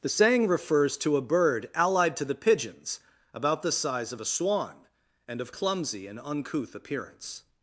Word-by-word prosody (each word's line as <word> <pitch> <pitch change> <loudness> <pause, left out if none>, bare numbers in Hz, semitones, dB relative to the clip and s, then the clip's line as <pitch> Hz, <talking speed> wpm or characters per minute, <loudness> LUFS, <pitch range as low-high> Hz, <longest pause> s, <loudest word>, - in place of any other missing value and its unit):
The - - -3
saying 225 +1 +5
refers 150 -5 +2
to 150 -2 +1
a 140 - +2
bird 170 +7 +2
allied 175 -1 +3
to 145 - -2
the 140 0 -3
Pigeons, 450 -1 0 0.3
about 150 +2 0
the 170 - -1
size 120 -5 -1
of 125 - -10
a 110 - -10
Swan, 200 - -1 0.4
and 120 0 -8
of 125 0 -8
clumsy 160 - -3
and 105 +4 -13
uncouth 145 -1 -5
appearance. - - -9
150 Hz, 175 wpm, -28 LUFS, 125-180 Hz, 0.4 s, saying